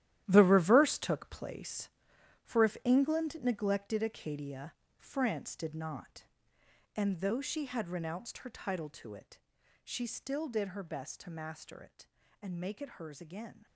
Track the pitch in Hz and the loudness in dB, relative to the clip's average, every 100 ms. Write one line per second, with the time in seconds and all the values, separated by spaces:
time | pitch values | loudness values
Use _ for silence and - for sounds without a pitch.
0 | _ _ - 196 180 190 165 247 302 - | _ _ 8 10 10 8 10 8 8 0
1 | - 156 - - - - - - - _ | -2 -4 -4 -10 -10 -8 -10 -12 -14 _
2 | _ _ - _ - 233 220 - 233 254 | _ _ -20 _ 0 4 4 4 4 4
3 | 277 320 320 - 247 208 202 202 - 214 | 4 2 -2 -2 -2 0 0 0 0 -2
4 | 220 - 160 147 143 135 147 _ _ _ | -2 -4 -6 -6 -6 -8 -10 _ _ _
5 | - 277 247 156 - - 160 156 160 139 | -8 -2 0 -2 -8 -8 -6 -4 -6 -8
6 | - - - _ _ _ _ _ _ - | -12 -20 -20 _ _ _ _ _ _ -2
7 | 202 170 196 247 277 311 277 247 175 175 | -2 0 -2 -2 -4 -6 -4 -4 -4 -4
8 | 165 175 240 - 247 - - 185 151 - | -4 -6 -8 -12 -14 -8 -6 -4 -6 -10
9 | 113 101 - - _ _ _ _ - - | -12 -12 -14 -20 _ _ _ _ -12 -8
10 | 240 - - 285 311 220 196 185 165 147 | -6 -8 -6 -4 -2 -2 -4 -6 -6 -8
11 | 131 - - 160 156 156 - - - - | -8 -12 -10 -8 -8 -10 -16 -18 -18 -20
12 | - _ _ _ 196 175 185 214 277 - | -20 _ _ _ -8 -6 -6 -6 -10 -10
13 | 160 143 156 190 220 - 202 | -12 -12 -12 -10 -12 -14 -20